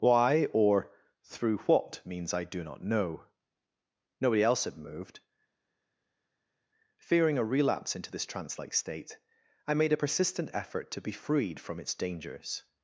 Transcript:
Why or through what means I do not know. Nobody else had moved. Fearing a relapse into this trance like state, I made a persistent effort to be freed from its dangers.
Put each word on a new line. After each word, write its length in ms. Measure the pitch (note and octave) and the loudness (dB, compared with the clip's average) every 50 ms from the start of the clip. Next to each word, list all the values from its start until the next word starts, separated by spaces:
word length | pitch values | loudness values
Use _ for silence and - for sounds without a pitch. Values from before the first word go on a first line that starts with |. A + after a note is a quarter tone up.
Why 460 | A2 B2 A#2+ A#2+ A#2+ B2+ D3 D#3+ D#3+ - | 6 6 6 6 6 4 4 2 2 2
or 400 | - A2+ G#2+ G#2 G2+ G2 - - - _ _ _ _ _ _ | 4 4 6 6 6 4 2 -2 -18 _ _ _ _ _ _
through 340 | - - - - A2+ A2 G2+ - | -18 -8 -2 0 0 0 0 4
what 340 | - E3 - - - - - _ | 4 4 4 4 -2 -16 -14 _
means 300 | F2+ F2+ F2 F2 E2 - | -8 -8 -6 -4 -4 -4
I 100 | F2+ F2+ | -4 -4
do 200 | E2+ - F2+ E2 | -4 -6 -8 -6
not 200 | D#2 C#2 - - | -8 -10 -8 -2
know. 420 | G2+ A2+ G#2+ G2 E2+ E2 D#2 - _ _ _ _ _ _ _ _ _ _ _ _ _ _ _ _ _ _ _ | 0 2 2 2 0 -4 -8 -12 _ _ _ _ _ _ _ _ _ _ _ _ _ _ _ _ _ _ _
Nobody 220 | C3 B2+ A2+ G#2 | 2 2 4 4
else 220 | G#2 A#2 B2+ - - | 4 4 2 2 -2
had 120 | F#2+ D#2+ | -6 -6
moved. 440 | D#2+ D2 D#2 D2+ D#2 F#2+ - - - _ _ _ _ _ _ _ _ _ _ _ _ _ _ _ _ _ _ _ _ _ _ _ _ _ _ _ _ _ _ _ _ _ _ _ _ | -8 -12 -10 -8 -10 -10 -10 -14 -20 _ _ _ _ _ _ _ _ _ _ _ _ _ _ _ _ _ _ _ _ _ _ _ _ _ _ _ _ _ _ _ _ _ _ _ _
Fearing 380 | _ - E3+ E3+ E3 D#3+ D3 | _ 2 4 4 4 4 2
a 60 | C3 A2+ | 2 0
relapse 540 | G#2+ B2+ C#3 C#3+ C3 G2+ D2 - - - | 2 2 2 4 4 2 0 -2 -6 -6
into 160 | F#2 - - - | -6 -8 -8 -8
this 120 | F2 - | -8 -8
trance 360 | - - G2 E2 D2 - - | -6 -6 -8 -8 -6 -8 -10
like 160 | D2 C#2 - | -8 -4 -4
state, 420 | - - - D#2+ E2 - - - _ _ _ _ _ _ _ _ _ _ | -4 -4 -4 -8 -8 -10 -12 -18 _ _ _ _ _ _ _ _ _ _
I 80 | - D3+ | -2 0
made 200 | D3+ D#3 D#3 | 2 2 2
a 100 | D3+ D3+ | 2 0
persistent 500 | D3+ C#3+ - - F#3 - - - - - - | 0 -2 0 0 0 0 0 -4 -6 -4 -4
effort 360 | G2 G2 - - E2+ - _ | -6 -6 -4 -6 -8 -6 _
to 100 | - G2 | -10 -6
be 100 | F#2+ G#2+ | -6 -6
freed 480 | G2+ - - - D3+ D3+ A#2 F2+ D#2+ - | -8 -6 -2 0 0 2 2 0 -4 -8
from 180 | - - E2+ | -8 -8 -8
its 160 | E2+ D#2 - - | -6 -6 -8 -6
dangers. 680 | - F#2+ F2+ F2+ E2+ E2 E2 C2 C#2 - - - - _ _ _ _ | -4 -4 -4 -4 -6 -8 -10 -12 -10 -10 -10 -10 -10 _ _ _ _